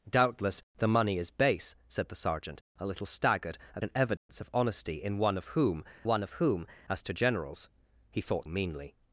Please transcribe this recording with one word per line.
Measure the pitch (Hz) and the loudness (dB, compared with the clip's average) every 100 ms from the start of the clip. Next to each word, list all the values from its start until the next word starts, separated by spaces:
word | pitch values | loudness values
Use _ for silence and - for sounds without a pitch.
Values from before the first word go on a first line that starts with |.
| - | 2
"Doubtless | 127 127 113 101 - _ - | 4 4 4 0 0 _ 0
the | 110 | 4
money | 113 107 90 | 4 4 0
is | 87 | -4
base," | - 135 90 - - _ | 2 2 4 -2 -6 _
said | - 90 | -4 -4
the | - | -2
sergeant, | 95 80 - 73 _ _ | -2 -2 -6 -14 _ _
a | 98 | -6
little | 92 | -6
staggered | 101 - 131 98 85 - - | -4 2 2 2 -2 -10 -12
at | - | -8
an | 104 | -4
evidence | 131 127 101 _ - | 0 0 0 _ -14
of | - | -2
honesty | - 120 101 - 78 | 0 0 -2 -6 -4
in | 101 101 | -4 2
one | 104 95 | 2 0
of | - | -2
whom | 135 127 80 - - 113 | 2 2 2 -8 -6 0
one | 107 | 0
of | 98 | -2
whom, | - 127 95 82 - - | 0 0 0 -4 -16 -6
as | 95 | -4
to | - | -4
generals, | 87 123 107 71 - - _ _ _ _ | 0 0 0 -4 -8 -10 _ _ _ _
he | - | -6
thought | - 85 | -2 -4
meanly. | 76 92 90 73 71 _ _ | -2 -2 -2 -4 -12 _ _